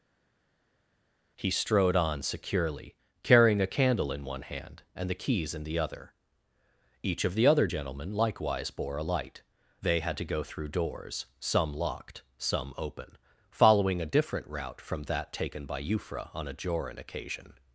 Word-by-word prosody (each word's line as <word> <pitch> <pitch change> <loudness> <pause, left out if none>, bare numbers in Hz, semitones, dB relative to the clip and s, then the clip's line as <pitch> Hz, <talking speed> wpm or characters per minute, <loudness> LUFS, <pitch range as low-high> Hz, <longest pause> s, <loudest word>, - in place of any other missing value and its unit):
He - - -2
strode 95 -3 +4
on 80 -5 +2
securely, 80 -4 -2 0.3
carrying 115 -4 +8
a 95 - +3
candle 125 - +2
in 70 0 -5
one 70 0 -6
hand, - - -10
and 90 0 -4
the 90 - -4
keys 85 - 0
in 75 -1 -7
the 80 +2 -3
other. 80 -2 -4 0.9
Each - - -1
of 90 - +1
the 110 +3 +4
other 150 0 +7
gentlemen 70 +6 -5
likewise 110 0 -1
bore 70 +1 -5
a 75 - -3
light. 80 -6 -4 0.4
They 85 -1 +2
had 80 -2 -3
to - - -3
go - - -2
through 75 -1 -8
doors, 85 +2 -3
some 75 -2 +2
locked, 75 - -5
some 65 -1 -1
open, - - -8 0.3
following 100 -5 +6
a 80 - -3
different 75 - +1
route 70 -5 -7
from 75 - -6
that - - -4
taken 70 -2 -5
by 70 -1 -5
Euphra 105 +9 -4
on - - -6
a - - -6
joran 85 -2 -4
occasion. - - -8
80 Hz, 160 wpm, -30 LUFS, 70-95 Hz, 0.9 s, carrying